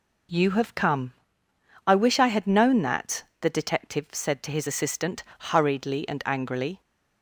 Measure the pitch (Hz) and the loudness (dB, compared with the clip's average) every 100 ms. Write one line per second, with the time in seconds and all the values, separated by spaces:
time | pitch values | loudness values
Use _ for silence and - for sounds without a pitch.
0 | _ _ _ 170 190 196 233 - 180 139 | _ _ _ 0 2 2 -2 0 0 0
1 | 127 _ _ _ _ _ _ - - 196 | -4 _ _ _ _ _ _ -4 2 4
2 | 240 254 247 214 202 196 247 247 131 - | 4 4 2 2 2 4 6 4 2 -2
3 | - - - _ 165 156 - 160 - 151 | -4 -12 -12 _ -2 -2 -2 -6 -4 -8
4 | - - - 143 - 151 143 - 147 - | -6 -8 -4 -4 -4 -6 -4 -4 -4 -2
5 | 165 180 - - - 165 147 139 139 139 | -4 -6 -16 -16 0 2 2 -2 -4 -6
6 | - 143 - 135 127 127 135 190 _ _ | -6 -6 -4 -6 -4 -4 -6 -8 _ _
7 | _ _ | _ _